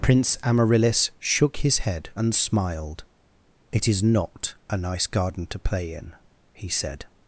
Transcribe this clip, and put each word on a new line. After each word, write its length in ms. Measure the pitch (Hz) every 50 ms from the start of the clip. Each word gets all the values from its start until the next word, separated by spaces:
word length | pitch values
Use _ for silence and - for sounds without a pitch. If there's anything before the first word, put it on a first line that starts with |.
Prince 360 | - - 131 131 127 - - - -
Amaryllis 680 | 123 120 120 117 110 117 113 113 117 113 - - - - _
shook 380 | - - - - 151 143 -
his 220 | - - 143 131 -
head 300 | - 127 90 80 - - -
and 180 | 104 113 117 107
smiled.'' 720 | - - - 110 104 95 90 85 80 78 76 78 - - _ _ _ _ _ _ _ _ _ _ _ _ _
It 140 | - 110 -
is 160 | 120 107 95
not 520 | 101 113 113 107 85 - _ - - - - _ _ -
a 60 | 107
nice 300 | 95 90 90 92 90 -
garden 400 | - - 104 92 92 92 92 85 -
to 100 | - 98
play 340 | _ - 104 92 90 82
in," 220 | 80 76 - 80 - - _ _ _ _ _ _
he 160 | _ - - 85
said. 360 | - - - 76 67 67 - - _ _ _